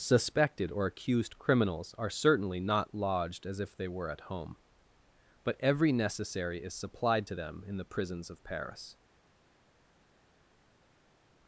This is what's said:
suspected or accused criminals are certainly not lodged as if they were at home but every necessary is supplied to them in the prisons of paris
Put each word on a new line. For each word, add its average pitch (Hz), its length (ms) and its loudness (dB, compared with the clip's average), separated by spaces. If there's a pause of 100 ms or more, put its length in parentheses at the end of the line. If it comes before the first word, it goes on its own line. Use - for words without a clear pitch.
suspected 127 680 2
or 98 160 0
accused - 500 0
criminals 101 580 2
are 110 140 -4
certainly 101 500 2
not 104 320 0
lodged 95 540 -2
as 98 140 -6
if 98 180 -6
they 95 100 -4
were 90 220 -4
at - 220 -10
home 85 260 -6 (840)
but - 160 -2
every 143 320 4
necessary 101 680 0
is 85 160 -8
supplied 110 540 0
to 101 100 -8
them 85 320 -8
in 98 120 -6
the 92 80 -6
prisons 90 440 -4
of 85 140 -16
paris - 540 -10 (2500)